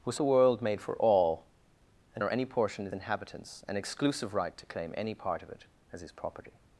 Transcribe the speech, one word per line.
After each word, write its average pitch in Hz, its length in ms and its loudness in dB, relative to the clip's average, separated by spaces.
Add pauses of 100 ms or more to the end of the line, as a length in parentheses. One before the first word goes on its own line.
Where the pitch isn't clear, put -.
Was - 160 -4
the 151 60 2
world 127 380 6
made 107 200 -2
for - 160 -6
all? 92 480 4 (680)
and 117 80 -2
or 104 80 0
any 127 180 0
portion 107 400 -2
of 95 60 -6
inhabitants - 760 -8
an 101 80 -4
exclusive 107 580 -2
right 90 240 -2
to - 80 -18
claim 85 320 -8
any 107 160 -4
part 87 300 -4
of 76 60 -18
it, - 160 -16 (260)
as 87 100 -12
his 80 100 -14
property? - 460 -12 (220)